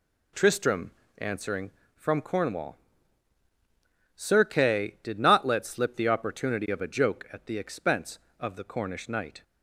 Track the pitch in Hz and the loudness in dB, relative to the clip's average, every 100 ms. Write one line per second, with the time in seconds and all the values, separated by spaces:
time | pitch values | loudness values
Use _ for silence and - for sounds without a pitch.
0 | _ _ _ - 202 - 135 95 - _ | _ _ _ 2 2 4 0 0 -6 _
1 | _ - 104 98 - 98 95 _ _ _ | _ -8 -6 -6 -4 -6 -6 _ _ _
2 | - 156 - 185 156 90 73 - _ _ | -2 -2 0 0 0 -2 -8 -14 _ _
3 | _ _ _ _ _ _ _ _ _ _ | _ _ _ _ _ _ _ _ _ _
4 | _ _ - 208 208 160 127 104 104 _ | _ _ 2 4 4 4 4 4 -2 _
5 | - 104 143 202 131 113 - - 120 - | -10 2 4 4 4 0 -2 -4 -4 0
6 | 113 113 107 - 131 113 104 98 90 131 | 2 2 -2 -4 -2 -2 -2 -4 -4 2
7 | 127 90 - 104 - 110 95 - 180 113 | 2 0 -12 -16 -8 -8 -8 -2 0 0
8 | 82 - _ _ 117 98 101 123 98 90 | -4 -18 _ _ -8 -8 -8 -6 -4 -6
9 | - 113 80 - _ _ | -6 -6 -6 -14 _ _